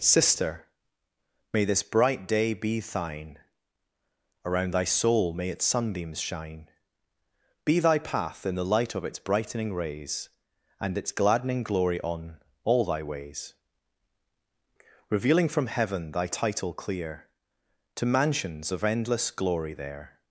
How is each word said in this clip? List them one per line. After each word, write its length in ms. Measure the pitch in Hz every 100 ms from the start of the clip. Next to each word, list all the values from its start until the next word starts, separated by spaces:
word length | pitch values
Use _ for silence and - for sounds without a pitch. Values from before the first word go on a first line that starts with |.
Sister, 600 | - - - - 85 80 - _ _ _ _ _ _ _ _
may 100 | 110
this 200 | 101 98
bright 440 | - 113 127 135 95
day 280 | 107 113
be 240 | 101 110 113
thine! 580 | - 98 85 76 78 73 _ _ _ _ _ _ _ _ _ _
Around 300 | 90 90 92
thy 100 | 92
soul 480 | 92 - 117 117 90
may 180 | 82 90
its 140 | -
sunbeams 560 | - 123 117 90 82 78
shine! 520 | - 85 80 80 80 _ _ _ _ _ _ _ _ _
Be 140 | - 170
thy 200 | 160 156
path 440 | - 123 82 -
in 120 | 98
the 100 | 90
light 300 | 90 107 120
of 100 | 98
its 140 | 80 -
brightening 560 | - 101 110 113 110
rays, 540 | 92 80 76 73 - - _ _ _ _ _
And 180 | 98 92
its 140 | -
gladdening 500 | - 101 120 127 127
glory 400 | 110 98 90 87
on 380 | 82 85 82 80 _ _
"all 200 | 107 123
thy 200 | 90 80
ways;" 500 | 76 71 71 73 - _ _ _ _ _ _ _ _ _ _ _ _ _ - _ _
Revealing 360 | 104 120 165 170
from 200 | - 123
heaven 460 | - 107 95 80
thy 120 | 87
title 480 | 90 - 113 104 92
clear, 540 | - - 92 80 78 - _ _ _ _ _ _
"To 140 | - 120
mansions" 640 | 127 151 143 87 78 80
of 120 | 90
endless 460 | 107 113 113 117 -
glory 460 | - 95 85 80
there! 420 | 73 71 71 82 _ _